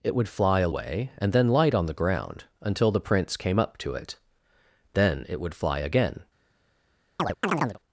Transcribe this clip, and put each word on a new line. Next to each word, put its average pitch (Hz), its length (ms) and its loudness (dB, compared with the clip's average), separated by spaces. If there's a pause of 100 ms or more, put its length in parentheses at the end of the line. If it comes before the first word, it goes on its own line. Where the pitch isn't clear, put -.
It - 120 -2
would 117 140 0
fly 95 320 2
a 90 100 2
way 82 480 -6
and 98 140 0
then 123 160 4
light 143 260 4
on 87 120 2
the 78 60 -4
ground 80 520 -2 (160)
until 104 300 2
the 98 100 0
Prince - 360 0
came 92 220 0
up - 200 -2
to - 140 -6
it. - 240 -12 (760)
Then 87 360 2
it 85 120 -6
would 85 140 -6
fly 71 240 -2
again. 80 460 -2 (1700)